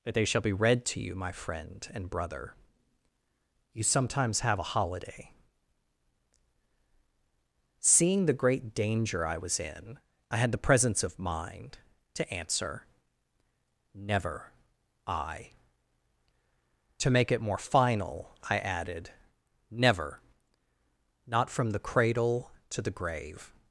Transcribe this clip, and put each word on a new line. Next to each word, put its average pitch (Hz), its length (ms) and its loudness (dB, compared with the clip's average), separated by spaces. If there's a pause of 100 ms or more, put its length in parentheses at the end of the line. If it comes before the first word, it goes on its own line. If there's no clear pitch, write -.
That 113 120 -6
they 110 100 4
shall 110 180 2
be 107 100 2
read 113 340 4
to - 140 -4
you, 92 140 -6
my 92 180 -6
friend 82 600 -8
and 95 180 -8
brother. 82 440 -6 (1200)
You 113 100 -4
sometimes 123 560 2
have 107 180 2
a 87 60 -4
holiday?' - 680 -4 (2500)
Seeing 185 460 4
the 147 80 4
great 127 400 0
danger 107 520 0
I 80 120 -4
was 87 240 -4
in, 85 400 -12 (300)
I 113 60 -2
had 120 160 2
the 113 60 -2
presence 123 460 4
of - 140 -6
mind 90 600 -6 (360)
to - 180 -4
answer,' 85 540 -4 (1080)
Never 98 580 -4 (540)
I' 80 460 -6 (1500)
To - 120 2
make 123 200 4
it 117 100 2
more 104 180 -2
final, 107 760 0 (120)
I 104 100 2
added,' 87 540 -4 (580)
Never! 107 500 2 (1040)
Not 120 240 2
from 117 200 0
the 101 80 -2
cradle 120 720 2 (200)
to - 100 -6
the 104 100 -2
grave.' 80 640 -8 (180)